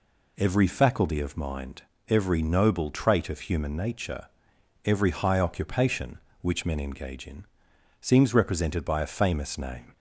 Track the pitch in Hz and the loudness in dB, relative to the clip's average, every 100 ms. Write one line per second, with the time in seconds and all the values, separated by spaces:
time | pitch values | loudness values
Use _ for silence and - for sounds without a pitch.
0 | _ _ _ - 98 95 98 - 135 123 | _ _ _ -2 0 4 2 4 2 4
1 | 85 76 71 - 71 67 65 - _ _ | 0 0 -4 -6 -6 -6 -10 -14 _ _
2 | - 110 95 82 80 87 110 87 76 - | 0 0 2 0 2 4 2 2 -4 0
3 | - 95 - 78 - 82 73 76 110 117 | 2 2 0 -10 -4 -4 -2 -4 -6 -8
4 | - 64 - _ _ _ _ _ - 101 | -10 -10 -12 _ _ _ _ _ -2 2
5 | 101 - 98 95 87 - 82 - 127 - | 2 2 0 2 0 -2 -4 0 0 -2
6 | 62 - _ _ 87 85 87 76 69 65 | -8 -14 _ _ -2 -2 -2 -4 -4 -8
7 | 67 67 - 71 - _ _ _ _ _ | -10 -12 -14 -16 -18 _ _ _ _ _
8 | - 127 131 117 98 82 82 80 76 78 | 4 6 6 4 2 0 -2 -2 -2 -2
9 | 73 - 95 78 69 - 65 62 - _ | -2 0 2 2 -4 -8 -10 -10 -16 _